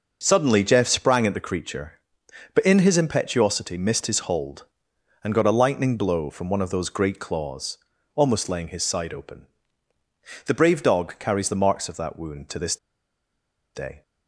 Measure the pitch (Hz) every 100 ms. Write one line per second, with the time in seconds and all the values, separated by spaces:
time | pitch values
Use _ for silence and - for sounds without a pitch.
0 | _ _ - 190 143 107 98 123 120 -
1 | 135 123 107 95 - 90 - 67 76 _
2 | _ _ _ - - - 190 196 185 175
3 | 160 143 - 123 104 - - 87 95 113
4 | - 107 - 85 71 69 - _ _ _
5 | _ _ 104 107 104 113 127 139 131 113
6 | 98 85 73 - 90 98 92 95 85 -
7 | 98 98 - 82 73 67 - - _ _
8 | _ - 143 110 - 87 82 87 - 90
9 | 85 71 - 58 69 _ _ _ _ _
10 | _ _ - - - 120 165 165 135 92
11 | 85 - - 101 98 98 98 95 - 82
12 | 80 - 80 73 69 80 85 - _ _
13 | _ _ _ _ _ _ _ - 67 78
14 | _ _